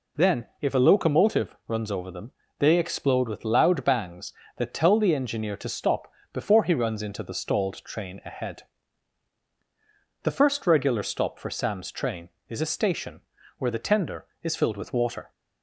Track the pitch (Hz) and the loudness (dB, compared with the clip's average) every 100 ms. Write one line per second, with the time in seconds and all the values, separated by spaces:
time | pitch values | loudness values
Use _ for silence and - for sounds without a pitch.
0 | _ - 185 131 - _ 139 131 135 196 | _ 0 2 2 -4 _ 0 4 6 6
1 | 160 147 208 135 104 _ - 113 107 98 | 4 4 4 2 -2 _ -6 -4 -2 -4
2 | 90 90 113 _ _ _ 143 175 170 - | -4 -10 -12 _ _ _ 2 2 0 -2
3 | 139 127 120 104 110 117 160 160 135 123 | 0 2 0 -4 0 2 4 2 0 0
4 | 92 87 - - - - 120 - 160 214 | -2 -12 -16 -18 -20 -6 -6 2 2 4
5 | 208 143 127 113 107 101 117 - 190 127 | 2 0 -2 -4 -4 -4 -6 -4 -2 -2
6 | - _ _ 127 - 220 160 147 113 107 | -4 _ _ -10 2 4 4 0 0 -2
7 | 104 101 98 - - 117 98 - - - | -6 -6 -8 -8 -2 0 0 -6 -12 -10
8 | 95 95 - - 104 85 _ _ _ _ | -8 -10 -14 -10 -10 -10 _ _ _ _
9 | _ _ _ _ _ _ _ _ _ _ | _ _ _ _ _ _ _ _ _ _
10 | _ _ 151 - 277 - - 156 135 117 | _ _ -4 4 2 4 4 4 4 0
11 | - - 104 - 107 - 117 98 - - | -2 -2 -4 -2 -8 -4 -4 -4 -10 -6
12 | 135 90 87 _ _ 117 156 - 202 165 | -6 -6 -12 _ _ -6 -4 -2 -2 -2
13 | - 80 _ _ - _ 127 113 - 208 | -8 -14 _ _ -20 _ -4 -4 0 0
14 | 139 85 _ _ 123 - 131 101 107 123 | 0 -6 _ _ -8 -2 -2 -2 -4 -2
15 | 120 - - _ _ _ | -2 -4 -14 _ _ _